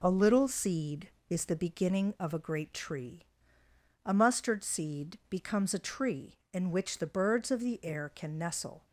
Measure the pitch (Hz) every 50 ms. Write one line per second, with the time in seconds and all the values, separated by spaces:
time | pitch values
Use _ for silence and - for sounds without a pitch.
0 | - 180 185 190 202 214 240 254 277 269 - - - 202 175 160 151 147 147 147
1 | - - _ _ _ _ 175 165 - - 170 160 180 170 - - 190 180 190 196
2 | 196 202 214 - 190 156 160 160 - - 160 151 156 - - - - - 165 135
3 | 123 120 - 170 - _ _ _ _ _ _ _ _ _ _ _ _ _ _ _
4 | _ - 196 202 220 247 247 - - 254 220 202 - - - - 160 151 147 143
5 | 147 160 - - _ _ 196 180 - - 220 202 196 185 - 185 - - - -
6 | 269 254 180 135 139 - - _ _ _ - 185 185 180 165 190 196 - - -
7 | 165 156 - 190 190 208 226 240 226 - 262 226 240 247 233 - - 165 156 151
8 | 147 147 _ - - 151 156 156 170 175 - - - - - 107 _ _